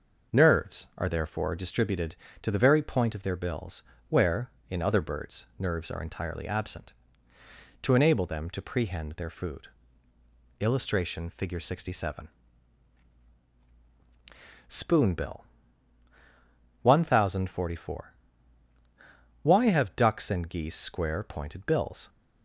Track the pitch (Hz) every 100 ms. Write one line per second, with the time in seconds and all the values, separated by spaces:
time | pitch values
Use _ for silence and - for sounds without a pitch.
0 | _ _ _ 117 156 98 - - - -
1 | 87 82 80 - 82 87 92 - 104 90
2 | 82 - - - - 98 127 151 - 131
3 | 117 104 98 90 90 78 - - - -
4 | _ 156 90 90 123 _ _ 90 87 104
5 | 80 73 - - - - 92 85 78 82
6 | 82 - 82 80 78 107 107 - - _
7 | _ _ _ _ - - - _ - 127
8 | 156 123 90 78 80 - - 127 110 87
9 | 76 76 82 - 87 - - _ _ _
10 | _ _ _ _ _ _ 110 131 - 101
11 | 87 - 85 - 92 85 - 90 - 90
12 | 80 - - _ _ _ _ _ _ _
13 | _ _ _ _ _ _ _ - _ _
14 | _ _ - - - - - - - 165
15 | 110 82 71 - - _ _ _ _ _
16 | _ _ - _ _ _ _ _ 120 151
17 | 165 120 101 95 92 - 85 82 - 73
18 | - _ _ _ _ _ _ _ _ _
19 | - - _ _ 143 196 247 165 101 -
20 | 117 - - 92 82 87 78 - - -
21 | 80 82 107 - 73 95 - 156 80 -
22 | - _ _ _